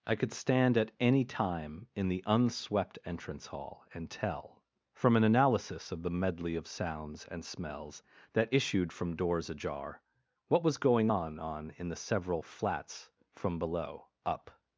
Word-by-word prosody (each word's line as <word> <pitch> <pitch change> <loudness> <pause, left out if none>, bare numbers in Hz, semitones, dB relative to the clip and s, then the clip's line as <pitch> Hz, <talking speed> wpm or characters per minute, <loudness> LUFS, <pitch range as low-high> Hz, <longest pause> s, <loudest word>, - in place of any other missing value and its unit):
I - - +2
could - - -2
stand 130 -2 +4
at 110 0 +3
any 130 +2 +6
time 85 - -4
in 100 -3 0
the 90 0 -2
unswept 115 +2 +2
entrance - - -8
hall - - -11
and 80 -2 -8
tell, - - -6 0.3
from 125 -2 +5
an 110 - +7
analysis 115 +1 +4
of - - -5
the 90 - -2
medley 85 -1 -1
of 85 -1 -4
sounds 75 -2 -6
and 85 -1 -9
smells 75 -4 -8 0.3
that 110 0 +3
issued 100 -10 +3
from 85 -2 -4
doors 85 -1 0
ajar, 75 -3 -6 0.5
what 170 - +4
was 160 -4 +3
going 110 -2 +5
on 80 -7 0
on 80 0 -7
in 90 0 -6
the 80 - -5
several - - -1
flats - - -5 0.2
from 85 - -3
below 85 0 -4 0.2
up. - - -5
90 Hz, 160 wpm, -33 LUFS, 80-115 Hz, 0.5 s, an